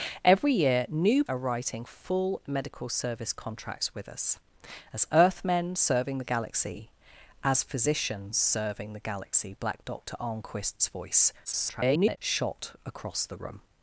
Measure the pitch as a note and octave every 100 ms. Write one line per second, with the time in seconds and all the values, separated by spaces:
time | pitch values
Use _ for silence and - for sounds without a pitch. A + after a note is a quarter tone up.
0 | - - F3+ G3 D4 A#3+ C#3 B2 B2 D3+
1 | F#3 C#4 C#4+ C3 B2+ A#2+ A#2+ A#2 A#2 -
2 | - F#3 F#3+ G3 - C#3 C3 - B2 -
3 | B2 A#2 A#2 - - A2 - - - A2
4 | - - - - _ _ - - - -
5 | - D#3 F3+ - F#3 F3 F3 F3+ - B2
6 | B2+ C3+ B2+ A#2+ A2 - G#2 G2 A2 _
7 | - - - - C#3 C3+ - C3 B2 D3+
8 | - G2+ G2+ - - A2 G#2+ G#2 G#2+ G#2
9 | A2 G2+ - - G2 G2 A2 - - -
10 | - - A#2 A2+ - G#2+ - - - F#2
11 | - - - - - - - - B2+ D3+
12 | G3 - - - A#2+ - - - - -
13 | G2+ - - F#2 F#2 G2 _ _